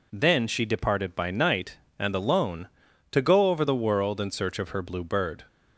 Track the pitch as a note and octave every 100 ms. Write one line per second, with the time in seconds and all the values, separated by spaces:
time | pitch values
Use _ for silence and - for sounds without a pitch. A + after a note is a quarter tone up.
0 | _ G2+ D3 D#3 A2+ - A2 A2 - G2+
1 | F#2+ F2 F2 G2 E3+ G#2 - - _ -
2 | G2+ F#2+ G#2 F#3 A#2+ E2+ F2+ _ _ _
3 | _ C#3+ C3 G3 F#3+ E3 C#3+ C3 A2 G2+
4 | G2+ G2+ G2 - F#2+ - F#2+ G2 F2+ F2+
5 | E2 G2+ F2 D2+ - _ _